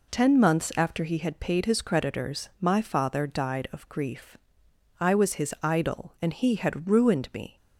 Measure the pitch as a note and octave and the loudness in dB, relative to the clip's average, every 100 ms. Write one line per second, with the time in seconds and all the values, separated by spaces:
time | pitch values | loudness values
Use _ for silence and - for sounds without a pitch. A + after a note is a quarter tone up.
0 | _ - B3+ C#4 G3 D#3+ - - E3 - | _ 2 4 6 6 4 0 -2 -2 -2
1 | E3 E3 E3+ - - F3+ G3+ A3 - D#3+ | -4 -4 -4 -6 -2 -2 0 -2 0 -2
2 | D3 - B2+ C#3+ - _ F3 G3+ G#3+ D3+ | 0 -4 -6 -8 -12 _ 0 0 0 -2
3 | C3+ C#3+ D3 D3 C3 C3 B2+ - - - | 0 -2 -4 -4 -4 -4 -6 -12 -10 -6
4 | C#3 B2 - - _ _ _ _ _ _ | -6 -8 -16 -20 _ _ _ _ _ _
5 | F3 G3+ G3 - D3 - D#3 E3 D3 - | 0 2 2 0 -6 -4 0 0 0 -4
6 | - _ E3+ - B3+ G#3+ E3+ C#3+ E3+ G#3+ | -12 _ -6 0 0 0 -2 -4 2 4
7 | A#3+ D#3 A#2+ - - _ _ | 4 2 -2 -10 -12 _ _